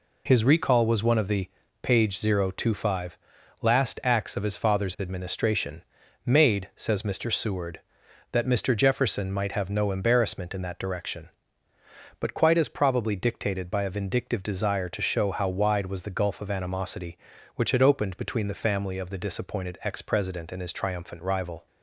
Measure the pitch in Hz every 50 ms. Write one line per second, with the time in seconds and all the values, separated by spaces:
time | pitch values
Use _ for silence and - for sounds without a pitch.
0 | _ _ _ _ _ - 131 117 107 127 156 165 - - 127 120 117 110 117 104
1 | 107 117 117 113 101 92 104 98 92 _ _ _ _ _ _ _ - - 123 117
2 | 110 104 95 - - 107 104 101 98 95 - - - 117 107 - - 104 95 90
3 | 90 90 - _ _ _ _ - - _ _ _ - 113 117 131 135 - - -
4 | - 127 123 110 - - - 107 98 107 - - - 110 104 98 101 95 - -
5 | 98 90 95 90 92 87 - - - 110 107 - - 73 76 80 _ _ _ _
6 | _ _ _ _ _ 120 127 151 160 123 104 101 95 - _ - - - 107 98
7 | - 104 95 - - 120 - - - 110 98 92 85 85 82 - _ _ _ _
8 | _ _ - - _ _ - 120 117 127 127 113 - - 120 104 131 135 131 -
9 | 131 - - 104 98 95 98 98 101 98 - 107 98 90 101 104 104 101 98 95
10 | 92 117 123 123 113 - - - 90 85 - 92 92 90 87 _ - 95 92 87
11 | - - - 85 82 - _ _ _ _ _ _ _ _ _ _ _ - - -
12 | - - - _ - 113 - - - 160 165 170 156 - _ - 151 135 127 127
13 | 104 110 104 95 - 120 - _ - 107 95 92 90 87 - 101 101 98 90 104
14 | 98 95 123 123 - _ - 101 95 110 98 90 107 104 101 98 92 90 - -
15 | - - - 117 104 101 90 - 101 95 92 92 104 107 107 104 98 92 98 92
16 | - 104 90 - 104 101 - - 104 98 101 95 92 92 92 92 95 - - 92
17 | 90 85 - _ - - - - - - _ - 120 - - 120 131 139 139 -
18 | 107 98 92 - 101 - - 117 101 101 98 - - 110 101 98 101 98 95 92
19 | 92 90 98 90 92 98 - - 98 - - 98 92 90 90 - - 104 - -
20 | - - - 104 98 92 90 - 82 - 98 92 92 87 - - - 98 92 87
21 | 87 - - 85 87 92 95 95 92 85 85 82 _ _ _ _